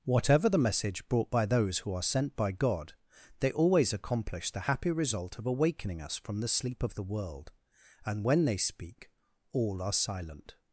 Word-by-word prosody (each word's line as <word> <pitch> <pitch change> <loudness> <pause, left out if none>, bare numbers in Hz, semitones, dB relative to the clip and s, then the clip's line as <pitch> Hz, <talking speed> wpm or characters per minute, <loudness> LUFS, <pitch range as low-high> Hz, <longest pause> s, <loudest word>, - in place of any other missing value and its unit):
Whatever 140 - +5
the 195 - +3
message 105 - 0
brought 115 -3 +1
by 120 -3 +2
those 105 -5 +2
who 100 - -6
are 90 - -4
sent 135 +10 0
by 105 -3 0
God, 95 - -1 0.5
they 135 - +2
always 170 -3 +4
accomplish 105 -4 -4
the - - -2
happy 140 +6 +1
result 110 - -2
of - - -11
awakening 125 - -1
us 75 +2 -5
from 105 -3 -7
the 115 - -3
sleep 125 +1 0
of 120 - -3
the 105 - -6
world, 95 -7 -7 0.5
and 105 -1 -4
when 145 +8 +4
they 110 -9 +1
speak, - - -4 0.4
all 105 -7 -2
are 100 +2 -3
silent. 85 -9 -2
110 Hz, 185 wpm, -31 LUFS, 95-130 Hz, 0.5 s, Whatever